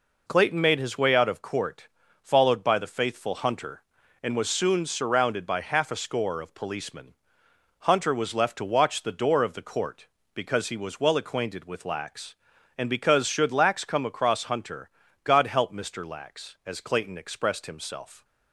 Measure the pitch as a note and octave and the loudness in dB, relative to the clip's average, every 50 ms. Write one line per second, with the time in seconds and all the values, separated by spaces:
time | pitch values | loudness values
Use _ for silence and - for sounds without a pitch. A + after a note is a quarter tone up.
0 | _ _ _ _ _ - - F3 G3+ - D#3+ E3+ D#3+ D#3+ D#3 C#3 C3 A#2+ - - | _ _ _ _ _ 0 4 4 4 4 2 2 4 4 4 2 0 -6 -2 2
1 | C3+ C3+ C3 B2 B2 A2 F#2 - - - - C3 G2+ D#2+ - - - _ _ _ | 2 4 6 6 4 4 0 -6 -8 -4 -2 -2 -2 -2 -6 -12 -20 _ _ _
2 | _ _ _ _ _ - D3 C3+ C3+ C3 A#2+ G#2+ - A#2+ A2 G#2 G2+ - - - | _ _ _ _ _ 4 6 6 6 6 4 2 2 2 2 2 0 -6 -4 -2
3 | B2 B2 - - - G#2+ F2+ - - B2 A#2 - - D2+ D2+ - _ _ _ _ | -2 -2 -2 -6 -6 -6 -6 -2 -2 -2 -2 -2 -8 -12 -14 -14 _ _ _ _
4 | _ _ _ _ - B2 A#2+ A#2 A2 - - - F#3 F#3 F#3+ F3+ E3+ - - - | _ _ _ _ -6 -4 -2 -2 -2 -2 -2 0 2 2 2 0 -2 -4 -4 -4
5 | C3 A#2 A#2+ B2+ B2+ A#2+ G#2+ G2+ F2 F2+ F#2 F2+ F2 - D3 D#3 D#3 - A#2 - | -2 2 4 4 4 2 0 -4 -4 -4 -4 -4 -2 0 0 0 0 -2 -6 -8
6 | - - - G2 G#2+ G2 E2+ E2 D#2+ - _ - G#2+ G2 G2+ G2+ - - - C#2+ | -6 -4 -2 -2 -2 -2 -2 -4 -8 -10 _ -10 -8 -6 -6 -8 -8 -10 -14 -16
7 | B1+ B1+ _ _ _ _ _ _ _ _ _ _ _ _ _ _ - - F#3 F#3+ | -18 -20 _ _ _ _ _ _ _ _ _ _ _ _ _ _ 2 2 2 4
8 | - D#3+ C#3 A#2+ A2+ F#2+ A2+ A2+ A2+ A#2+ - - G#2 G2 A2 B2+ D3+ D3 - - | 4 0 0 0 -2 -2 2 0 0 0 0 -8 -6 0 2 2 2 2 0 -6
9 | - A2+ F#2+ - A#2 C3+ D#3+ C#3+ A#2+ G2+ E2+ - - - - B2 F#2+ C#2+ - - | -6 -8 -4 0 2 4 4 4 2 0 -2 -10 -14 -6 -4 -4 -4 -4 -6 -12
10 | - _ _ _ _ _ _ A2 G2 - C#3 A#2+ G#2+ - A#2+ G#2+ G2 F#2+ - - | -20 _ _ _ _ _ _ -10 -4 0 0 0 0 -2 -6 -6 -8 -8 -6 0
11 | C#3 D3+ D#3+ C#3+ - - - B2+ A#2+ A2 G2 F2+ D2+ F2 F2+ - - F2+ E2 D2+ | 2 2 2 2 -2 -2 -4 -4 -4 -4 -6 -10 -10 -10 -12 -10 -6 -6 -6 -6
12 | D2+ C#2+ _ - - - - _ _ _ _ _ _ _ _ - B2 A#2+ B2 B2 | -6 -10 _ -16 -16 -16 -18 _ _ _ _ _ _ _ _ -6 -4 -2 -2 0
13 | - D#3+ D3+ C#3 B2 - - - D#3 D3 B2+ C3+ D#3 F#3 F#3+ - - - - D3 | 4 4 4 4 4 0 0 0 0 2 4 4 2 2 2 -2 -8 -4 -4 -4
14 | C3 A2+ - - C3 A#2+ A2+ - - - B2 A#2 G#2+ - E2 C2+ C2+ _ _ _ | -4 -4 -4 0 2 2 2 0 -2 -6 -6 -6 -6 -10 -14 -14 -14 _ _ _
15 | _ _ _ _ _ - C#3 C#3 C3+ A#2 C3 C3+ A#2+ - G#2 G2+ F#2+ - - F#2+ | _ _ _ _ _ 4 6 6 4 4 2 0 0 0 -4 -10 -10 -8 -10 -10
16 | F2 E2 D#2+ D2 C#2+ - _ - - - - _ _ F#2+ F#2 - _ - B2+ A#2 | -10 -10 -10 -12 -14 -16 _ -18 -18 -18 -20 _ _ -12 -12 -10 _ 0 0 0
17 | G#2 G2 F#2 E2+ - - - - - G#2+ F#2+ - - - D#2+ D#2 - - - C2+ | 0 -2 -12 -14 -12 -12 -8 -2 -2 -2 -2 -2 -10 -14 -12 -12 -12 -10 -10 -12
18 | C2 - - - _ _ _ _ _ _ | -12 -16 -20 -20 _ _ _ _ _ _